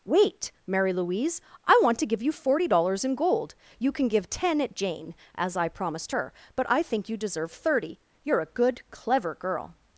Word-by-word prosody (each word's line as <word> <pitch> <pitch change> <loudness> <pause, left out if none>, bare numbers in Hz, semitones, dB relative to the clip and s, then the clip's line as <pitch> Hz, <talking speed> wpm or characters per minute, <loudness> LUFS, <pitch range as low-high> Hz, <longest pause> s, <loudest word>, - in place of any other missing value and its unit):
"Wait, 400 +5 +3
Mary 190 0 +1
Louise! 185 - -1 0.3
I - - +10
want 235 - +3
to 310 - +2
give 225 -5 -2
you 300 - +2
forty 295 +3 +1
dollars 190 - +3
in 265 0 0
gold. 360 - 0 0.2
You 265 +4 +1
can 280 -3 0
give 215 -5 0
ten 345 -4 +1
at 240 -8 -2
Jane, 165 -4 -4 0.2
as 180 +1 -2
I 170 -2 0
promised 165 -3 -6
her, - - -2 0.2
but 260 - 0
I 315 - +4
think 225 - -4
you 225 - -4
deserve 165 -7 -4
thirty. 315 -1 -1 0.2
You're 295 - +2
a 160 - -3
good, 245 +10 +1
clever 260 +3 -1
girl!" 185 -2 -5
225 Hz, 200 wpm, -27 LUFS, 185-285 Hz, 0.3 s, I